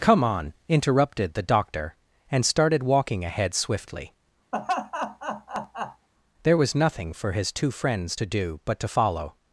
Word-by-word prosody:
"Come 225 -2 +7
on," 90 -10 -1
interrupted 140 - +3
the - - -2
Doctor, 75 +1 0 0.4
and 130 -2 +3
started 155 +3 +5
walking 130 -7 +2
ahead 85 -1 -2
swiftly. - - -3 2.3
There 165 +2 +7
was 145 -4 +3
nothing 150 - +1
for 100 +3 -4
his 100 -2 -1
two 145 -4 -1
friends 105 - -2
to 115 - -3
do 90 -6 -3
but - - -1
to - - -4
follow. - - 0
120 Hz, 140 wpm, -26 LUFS, 90-145 Hz, 2.3 s, Come